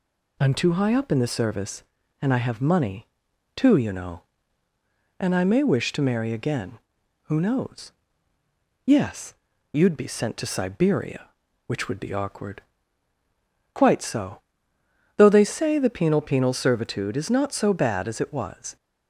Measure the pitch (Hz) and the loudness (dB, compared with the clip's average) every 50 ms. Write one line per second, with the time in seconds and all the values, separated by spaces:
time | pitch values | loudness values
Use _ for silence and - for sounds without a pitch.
0 | _ _ _ _ _ _ _ _ 147 135 131 - - 175 170 180 202 214 233 262 | _ _ _ _ _ _ _ _ 0 0 0 2 0 0 2 2 0 2 0 0
1 | 269 - 151 135 120 120 - - 117 110 101 98 98 - - - _ _ _ _ | 0 0 0 0 0 0 -2 -2 -2 -2 -2 -4 -8 -8 -10 -16 _ _ _ _
2 | _ _ _ _ - 135 131 123 120 127 113 104 131 147 180 185 135 98 95 - | _ _ _ _ 0 0 0 0 0 -4 -4 -2 0 0 2 2 0 -2 -6 -10
3 | - _ _ _ _ _ _ _ _ _ _ - - 262 220 147 117 107 95 90 | -16 _ _ _ _ _ _ _ _ _ _ 2 4 4 4 4 2 -2 -6 -6
4 | 90 90 85 82 _ _ _ _ _ _ _ _ _ _ _ _ _ _ _ _ | -8 -10 -12 -14 _ _ _ _ _ _ _ _ _ _ _ _ _ _ _ _
5 | _ _ _ _ 196 180 180 180 180 190 214 269 294 254 151 117 - - - - | _ _ _ _ -2 0 0 2 2 2 2 2 4 2 2 2 0 -2 -2 -2
6 | 143 131 120 113 113 113 113 110 - 151 151 127 95 90 117 - _ _ _ _ | 0 0 0 -2 -2 -4 -6 -4 -4 -4 -4 -4 -6 -8 -14 -20 _ _ _ _
7 | _ _ _ _ _ - 156 156 170 208 254 254 107 - - - - - _ _ | _ _ _ _ _ -4 -2 -2 0 -2 -2 -4 -6 -8 -12 -18 -20 -20 _ _
8 | _ _ _ _ _ _ _ _ _ _ _ _ _ _ _ _ _ 254 285 285 | _ _ _ _ _ _ _ _ _ _ _ _ _ _ _ _ _ 4 4 4
9 | 175 104 - - - - _ _ _ _ _ _ _ _ - 147 175 196 156 - | 4 -2 -6 -14 -18 -18 _ _ _ _ _ _ _ _ 2 2 2 2 2 -2
10 | - - - - 127 110 - - - - - - 95 95 101 _ 175 196 185 120 | -8 -10 -6 -4 -4 -4 -4 -6 -8 -6 -4 -4 -6 -6 0 _ 2 2 2 0
11 | - - - - - _ _ _ _ _ _ _ _ - 120 - - - 113 98 | -2 -6 -12 -14 -16 _ _ _ _ _ _ _ _ -6 -6 -6 -4 -6 -6 -8
12 | - - 95 101 101 98 _ - 101 101 98 - _ _ _ _ _ _ _ _ | -6 -6 -4 -4 -4 -6 _ -12 -12 -12 -12 -14 _ _ _ _ _ _ _ _
13 | _ _ _ _ _ _ _ _ _ _ _ _ _ _ _ - 277 240 160 - | _ _ _ _ _ _ _ _ _ _ _ _ _ _ _ 4 4 4 4 2
14 | - - - 117 95 92 95 - _ _ _ _ _ _ _ _ _ _ _ _ | -2 -8 -6 -6 -8 -8 -12 -16 _ _ _ _ _ _ _ _ _ _ _ _
15 | _ _ _ - 208 208 196 208 208 202 - - 320 302 302 302 269 240 - - | _ _ _ 6 8 8 8 8 6 4 0 -2 -2 0 0 2 0 0 0 0
16 | 170 156 151 151 147 - 143 131 127 127 127 - - 135 123 104 113 - - 104 | 0 2 2 0 0 0 0 2 2 0 0 0 0 0 0 0 -2 -6 -4 -4
17 | 98 101 110 139 160 - 233 262 285 277 - - - 208 196 170 147 120 101 92 | -4 -4 -4 -4 -2 0 0 0 0 -2 -2 -2 0 0 2 2 0 0 0 -2
18 | 95 113 113 - 147 - - 139 104 82 - _ - - - _ _ _ _ _ | -4 -6 -4 -4 -6 -4 -4 -6 -6 -6 -10 _ -16 -16 -16 _ _ _ _ _
19 | _ | _